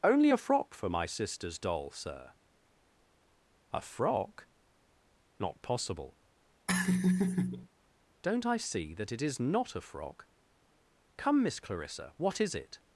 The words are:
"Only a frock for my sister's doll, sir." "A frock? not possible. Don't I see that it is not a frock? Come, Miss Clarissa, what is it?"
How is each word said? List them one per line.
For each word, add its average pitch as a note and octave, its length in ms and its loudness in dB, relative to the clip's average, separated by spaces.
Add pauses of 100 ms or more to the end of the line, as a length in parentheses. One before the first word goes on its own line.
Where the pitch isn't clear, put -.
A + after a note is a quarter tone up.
"Only C#4+ 280 8
a C4 80 6
frock - 400 0
for G2 160 -4
my E2+ 160 2
sister's - 500 -4
doll, D#2+ 320 -2
sir." C2 440 -12 (1400)
"A - 80 -2
frock? - 680 -4 (920)
not - 240 -6
possible. D#2+ 560 -4 (2000)
Don't A#3 240 0
I A#3+ 140 2
see E2 340 -4
that G#2+ 180 -6
it A#2+ 120 -4
is C#3+ 180 -2
not F#3+ 340 0
a - 60 -4
frock? - 460 -12 (920)
Come, C#4+ 260 4
Miss F3 160 2
Clarissa, - 600 -8
what F#3+ 200 0
is G#3 160 2
it?" - 260 -8 (160)